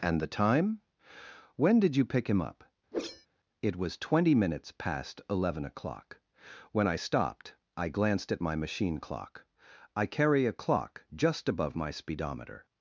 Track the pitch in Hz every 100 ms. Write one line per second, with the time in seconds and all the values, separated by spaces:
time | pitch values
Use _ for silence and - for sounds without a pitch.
0 | 87 82 78 - 104 131 202 220 _ _
1 | - - - - - - 156 233 190 135
2 | 123 127 117 101 80 - - _ _ -
3 | - - _ _ _ _ 110 87 87 -
4 | - 156 170 135 92 73 - _ - 69
5 | - - - 98 92 76 71 - 87 50
6 | _ - _ _ - - - 107 101 85
7 | - 135 73 - - - _ - 85 85
8 | 107 98 - 104 85 78 78 - 95 78
9 | - 58 50 - _ _ - - - -
10 | 104 - 151 139 123 - - 135 - -
11 | _ - 160 160 - 82 76 80 78 -
12 | - 78 76 65 58 52 _ _